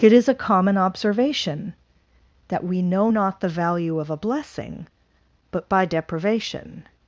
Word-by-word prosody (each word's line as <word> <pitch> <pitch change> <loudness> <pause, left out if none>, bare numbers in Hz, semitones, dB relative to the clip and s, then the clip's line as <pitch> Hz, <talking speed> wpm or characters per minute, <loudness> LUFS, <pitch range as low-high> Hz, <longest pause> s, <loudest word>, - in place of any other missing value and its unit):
It 220 -1 +9
is 240 0 +8
a 270 - +6
common 200 -5 +2
observation, 200 - 0 0.7
that - - -3
we 180 +1 -2
know 190 +5 +2
not 195 -3 +1
the 190 - -1
value 170 -1 -1
of 155 0 -5
a 155 - -4
blessing 255 - -6 0.6
but - - -6
by 190 -2 +4
deprivation. 170 +6 -3
190 Hz, 145 wpm, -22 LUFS, 170-215 Hz, 0.7 s, It